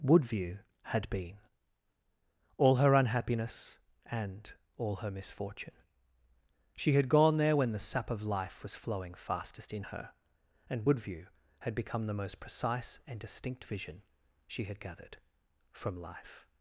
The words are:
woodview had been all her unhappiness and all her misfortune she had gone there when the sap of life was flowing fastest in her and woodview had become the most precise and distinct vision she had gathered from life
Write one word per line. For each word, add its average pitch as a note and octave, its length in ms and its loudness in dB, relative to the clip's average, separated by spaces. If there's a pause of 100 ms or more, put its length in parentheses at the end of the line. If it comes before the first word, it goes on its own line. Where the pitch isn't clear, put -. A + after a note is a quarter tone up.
woodview A#2 540 4 (280)
had A2 260 0
been F#2 260 -6 (1200)
all C3+ 200 8
her C#3 180 8
unhappiness A#2 800 0 (320)
and G#2+ 440 -6 (220)
all G#2 220 -4
her G#2 140 -6
misfortune - 640 -8 (1000)
she - 180 2
had C#3 140 6
gone D#3 300 6
there D3+ 180 4
when C3 160 2
the G#2+ 140 -2
sap - 240 -2
of G#2+ 140 -2
life G2 400 -4
was - 120 -6
flowing F#2 380 -4
fastest - 600 -6
in G2+ 120 -6
her - 300 -10 (560)
and A2 180 0
woodview G2+ 420 0 (340)
had A#2 140 -4
become A2+ 300 -2
the G#2+ 80 -2
most G2+ 280 -4
precise - 680 -4
and A#2+ 120 -10
distinct - 460 -6
vision F#2+ 380 -8 (440)
she - 180 -6
had G2+ 160 -8
gathered - 360 -14 (560)
from F#2 240 -4
life - 500 -12 (140)